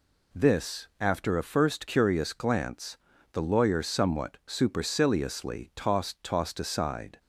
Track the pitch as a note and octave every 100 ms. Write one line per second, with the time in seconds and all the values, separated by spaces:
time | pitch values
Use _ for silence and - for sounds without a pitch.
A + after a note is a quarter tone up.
0 | _ _ _ F2 C3+ F2+ - - - _
1 | G2+ F#2 - F2 - C#3+ D3+ - - C3+
2 | G#2+ F2 D2+ - A#2 A2 B1+ - - -
3 | _ _ _ - E2 G#2+ A#2+ E2+ - -
4 | F#2+ D2+ B1+ - - - A#2+ E2 D#2+ -
5 | D3+ F#2 C2+ - B1+ - - - G#2+ G2+
6 | - - - F2 E2+ - E2+ - D2+ A#1
7 | G1+ -